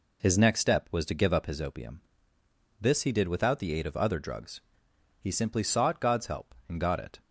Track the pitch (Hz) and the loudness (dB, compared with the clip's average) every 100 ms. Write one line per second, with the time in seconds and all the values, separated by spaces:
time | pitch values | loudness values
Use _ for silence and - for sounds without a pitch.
0 | _ _ 101 92 113 - - 87 - 85 | _ _ 2 6 4 4 2 0 0 -4
1 | 78 80 95 82 - 76 71 67 57 71 | -2 0 2 2 0 -6 -6 -8 -12 -14
2 | _ _ _ _ _ _ _ _ 110 143 | _ _ _ _ _ _ _ _ 0 0
3 | 139 104 90 85 117 139 92 78 78 - | 0 0 0 2 0 0 -2 -2 -2 -2
4 | 110 82 80 55 - - _ _ _ _ | 0 0 -4 -10 -10 -18 _ _ _ _
5 | _ _ - - 113 113 104 117 139 170 | _ _ -6 -2 -2 0 0 2 0 0
6 | 123 120 - 76 - - - 85 87 87 | 0 0 -2 -8 -8 -20 -10 -2 0 -2
7 | 52 - _ | -6 -18 _